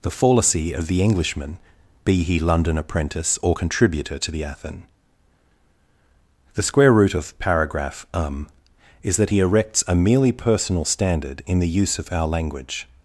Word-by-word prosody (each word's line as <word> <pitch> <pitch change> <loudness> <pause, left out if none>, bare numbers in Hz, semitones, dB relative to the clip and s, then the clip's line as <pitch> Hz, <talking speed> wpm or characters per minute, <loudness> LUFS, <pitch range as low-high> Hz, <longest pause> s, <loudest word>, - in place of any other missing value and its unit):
The - - -4
fallacy 110 -10 +3
of 85 -2 -5
the 90 +1 0
Englishman, 85 -6 -1 0.5
be 95 -3 +2
he 85 0 -1
London 85 0 +1
apprentice 80 - -2
or - - +3
contributor - - -1
to - - -4
the 80 -1 -6
Athen 75 -1 -12 1.7
the - - -2
square 140 -2 +6
root 100 -4 +5
of - - -6
paragraph 80 -5 -2
um, 75 -2 -6 0.5
is - - 0
that 105 -1 +1
he 100 0 +1
erects 110 +3 +2
a 90 - +1
merely 120 +8 +4
personal 95 -9 -1
standard 75 -8 -2
in 90 0 0
the 85 - 0
use 95 +1 0
of - - -10
our 80 -2 -1
language. 75 -7 -6
90 Hz, 155 wpm, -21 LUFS, 80-100 Hz, 1.7 s, square